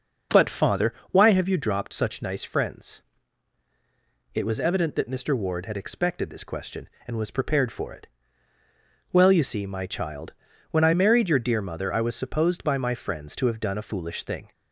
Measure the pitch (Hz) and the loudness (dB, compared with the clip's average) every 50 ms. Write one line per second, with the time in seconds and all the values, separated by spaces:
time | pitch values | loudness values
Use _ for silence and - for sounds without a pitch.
0 | _ _ _ _ _ _ - 196 160 - - - 156 123 101 92 104 117 - - | _ _ _ _ _ _ 4 4 4 4 0 0 2 2 2 2 0 -2 -2 -6
1 | - _ - 185 208 226 196 185 175 185 190 156 - 107 98 98 - - - - | -18 _ 4 4 6 6 4 2 2 0 -2 0 0 -2 -2 -2 -4 -6 -4 -4
2 | 123 107 - - 113 95 95 95 - - - 147 123 90 - - - - - - | -4 -4 -4 -6 -6 -6 -6 -6 -8 -4 -2 -2 -2 -2 -6 -10 -12 -14 -14 -14
3 | _ _ _ _ _ _ _ _ _ _ _ _ _ _ _ _ _ _ _ _ | _ _ _ _ _ _ _ _ _ _ _ _ _ _ _ _ _ _ _ _
4 | _ _ _ _ _ _ _ - 101 113 110 123 139 170 180 180 170 156 120 - | _ _ _ _ _ _ _ -4 -2 -2 -2 0 0 0 0 0 -2 0 -2 -4
5 | - 113 127 127 - - 143 117 101 92 90 87 92 110 104 101 - - - _ | -4 -2 -4 -6 -2 -2 -2 0 0 -2 -2 -4 -4 -6 -8 -6 -6 -8 -4 _
6 | 175 175 - - 98 78 80 80 - - - 73 - - - 76 69 - _ _ | -2 -2 -2 -4 -6 -6 -6 -12 -8 -8 -8 -8 -8 -8 -10 -12 -12 -12 _ _
7 | - - 117 113 110 - - - - - 151 147 131 110 - - 78 62 57 - | -10 -6 -4 -4 -4 -4 -4 -4 -2 0 2 0 0 0 -2 -6 -8 -8 -8 -16
8 | - _ _ _ _ _ _ _ _ _ _ _ _ _ _ _ _ _ _ _ | -18 _ _ _ _ _ _ _ _ _ _ _ _ _ _ _ _ _ _ _
9 | _ _ - 180 185 190 196 180 139 - - 104 101 98 98 95 95 95 - - | _ _ 4 6 6 8 6 4 4 2 0 -4 -4 -4 -4 -6 -4 -4 -4 -4
10 | 90 76 76 71 80 - - _ _ _ _ _ _ _ - 160 160 160 165 175 | -4 -4 -4 -8 -10 -12 -14 _ _ _ _ _ _ _ 0 2 4 4 4 4
11 | 190 208 233 240 226 175 160 131 113 123 117 110 101 95 82 85 95 95 82 113 | 4 6 4 4 4 4 2 2 4 2 0 0 0 -4 -4 -2 -2 0 0 2
12 | 113 120 117 - - - - 151 165 175 180 - - 147 139 135 127 123 123 - | 0 0 -2 -2 -6 -2 0 2 2 2 0 0 -2 -2 -2 0 0 -2 -2 -4
13 | - - 87 76 73 76 - - 131 120 113 110 - 101 98 104 107 - 113 95 | -4 -6 -6 -6 -6 -10 -4 0 0 0 0 0 -2 -2 -2 -4 -4 -4 -6 -4
14 | 80 82 - - - - 101 78 - - _ _ _ _ | -4 -4 -6 -8 -6 -6 -6 -6 -8 -16 _ _ _ _